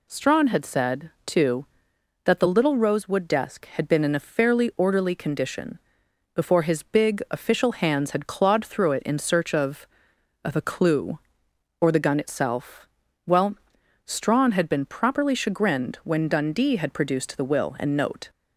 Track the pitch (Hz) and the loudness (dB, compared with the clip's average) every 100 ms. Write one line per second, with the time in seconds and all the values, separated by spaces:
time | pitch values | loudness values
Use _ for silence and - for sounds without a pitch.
0 | _ - 277 311 285 185 - 143 123 131 | _ 0 4 4 4 0 -2 -2 -2 -4
1 | 165 _ - 180 139 123 143 _ _ _ | -8 _ -2 2 2 0 -6 _ _ _
2 | _ _ - 180 180 180 285 269 220 208 | _ _ 0 2 2 4 2 2 2 0
3 | 190 196 170 143 127 - - - 151 160 | -2 -4 0 -2 -2 -12 -10 -8 0 2
4 | 147 147 - - 233 240 240 - 185 190 | 2 -2 -2 0 2 2 0 0 0 2
5 | 185 180 - 143 131 - - - _ _ | 0 -4 -4 -4 -4 -6 -12 -16 _ _
6 | _ _ _ - - 180 160 156 - 220 | _ _ _ -6 2 2 2 -4 0 2
7 | 220 202 - - - 226 247 - 165 143 | 2 -2 -8 -6 -2 0 0 0 0 0
8 | 143 147 - - 196 220 - - 175 135 | -2 -4 -8 0 2 2 -2 -2 0 0
9 | - 147 - 170 165 160 139 143 - _ | -4 -6 0 0 0 -2 -2 -6 -20 _
10 | _ _ _ _ - 151 - - 180 143 | _ _ _ _ -4 -4 -6 0 2 2
11 | 87 160 _ _ _ _ _ _ 165 160 | -2 -10 _ _ _ _ _ _ 2 4
12 | 156 147 - - 135 123 - - _ _ | 2 0 -4 -4 -2 -2 -8 -20 _ _
13 | _ _ - 175 202 202 _ _ _ _ | _ _ 0 2 2 -4 _ _ _ _
14 | - - - 240 262 185 165 143 139 - | -12 -4 0 2 4 2 0 -2 -4 -2
15 | 247 269 285 254 - 190 202 135 123 - | -2 0 -2 -2 -4 0 0 0 -4 -8
16 | - 156 156 160 151 156 277 226 151 - | -4 -2 0 0 -2 -2 0 0 -4 -4
17 | 143 131 - - 131 143 78 131 147 143 | -2 -2 -6 -8 -2 0 -2 -4 -2 -2
18 | 135 - - _ _ | -2 -6 -18 _ _